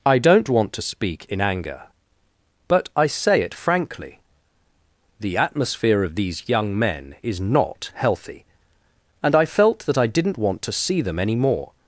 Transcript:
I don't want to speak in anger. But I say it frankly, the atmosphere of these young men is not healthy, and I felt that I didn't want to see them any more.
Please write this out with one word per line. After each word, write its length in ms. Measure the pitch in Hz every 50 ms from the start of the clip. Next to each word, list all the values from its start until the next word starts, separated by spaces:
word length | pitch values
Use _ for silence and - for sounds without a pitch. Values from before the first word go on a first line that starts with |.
| _
I 120 | 139 135
don't 320 | 127 117 165 185 220 220 -
want 240 | 127 113 104 95 -
to 80 | -
speak 440 | - - - _ 110 95 80 - - -
in 120 | 101 95
anger. 400 | 101 101 92 92 82 73 69 65 - _ _ _ _ _ _ _ _ _ _ _ _ _ _ _ _ _
But 180 | 175 185 - - _
I 120 | 156 151
say 340 | 147 - - - 208 202 135
it 120 | 87 85 -
frankly, 680 | - - 170 175 180 165 - - - 76 67 - _ _ _ _ _ _ _ _ _ _ _ _ _ _ _ _ _ _ _ _ _
the 180 | 98 98 87
atmosphere 680 | 104 147 165 - 147 131 - - - - 113 107 101 98
of 120 | 85 80
these 320 | 104 101 90 85 - -
young 300 | - 120 110 107 104 98
men 380 | 104 117 104 85 71 69 69 71 -
is 200 | - 120 98 87
not 500 | 95 98 131 147 95 - - _ - - -
healthy, 500 | - - 120 95 - - - - - _ _ _ _ _ _ _ _ _ _ _ _ _ _ _ _
and 140 | - 151 147
I 100 | 156 160
felt 340 | - - - 208 220 226 -
that 180 | - - 139
I 100 | 135 120
didn't 300 | 113 107 170 165 202 185
want 240 | - 107 101 95 -
to 100 | - -
see 300 | 104 - - - 190 175
them 180 | 123 92 80 85
any 160 | 95 107 113
more. 360 | 120 131 135 113 76 67 - _ _ _